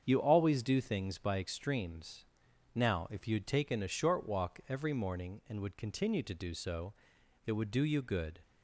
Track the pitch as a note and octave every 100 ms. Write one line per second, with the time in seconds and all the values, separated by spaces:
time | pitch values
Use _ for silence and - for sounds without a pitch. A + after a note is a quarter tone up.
0 | - C3 C3+ E3 D#3+ C#3 A#2 C3 - G2+
1 | F#2+ F#2 G#2 G2 F#2 - - C3+ F2 E2
2 | - - - _ _ _ _ A#2+ A#2+ F2+
3 | E2+ G#2+ - A2 F#2+ C#3 C#3+ A#2 F#2+ -
4 | D#3 F3+ - G2 F2+ - - C3+ D3+ C#3
5 | G2 F2+ F2+ G2+ - G#2+ G2 - G#2+ -
6 | G#3+ G#3 - E2+ F2+ E2 - E2+ F2+ -
7 | _ _ _ _ - G#2+ G#2+ A#2+ D3+ D3
8 | B2+ F#2+ D#2+ E2 _ _